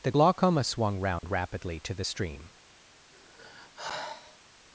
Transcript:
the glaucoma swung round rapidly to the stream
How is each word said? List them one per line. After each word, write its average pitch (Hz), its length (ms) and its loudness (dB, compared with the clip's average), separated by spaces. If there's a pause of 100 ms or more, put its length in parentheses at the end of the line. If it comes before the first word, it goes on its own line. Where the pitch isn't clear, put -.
the 135 80 2
glaucoma 160 540 6
swung 104 380 0
round 90 280 -2
rapidly 90 520 -4
to - 120 -8
the 92 120 -4
stream 78 480 -6 (2250)